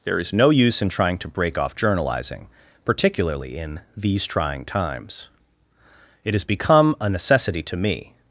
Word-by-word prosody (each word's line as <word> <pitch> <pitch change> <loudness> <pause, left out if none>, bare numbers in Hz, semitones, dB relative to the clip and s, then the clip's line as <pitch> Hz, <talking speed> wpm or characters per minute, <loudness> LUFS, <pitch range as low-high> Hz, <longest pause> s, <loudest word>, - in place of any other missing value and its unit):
There - - -1
is 85 +2 -6
no 125 +8 +6
use 125 -6 +4
in 100 - 0
trying 90 -1 0
to 95 - -9
break 85 0 -3
off - - -3
journalizing, - - -2 0.4
particularly 75 - 0
in 80 0 -10
"these 100 -2 -1
trying 70 -8 -3
times." - - -5 1.0
It 110 - -2
has 105 -4 +1
become 155 +8 +4
a 105 - -3
necessity 100 -1 +3
to 90 - -7
me. 95 0 -3
100 Hz, 160 wpm, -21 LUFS, 85-110 Hz, 1.0 s, no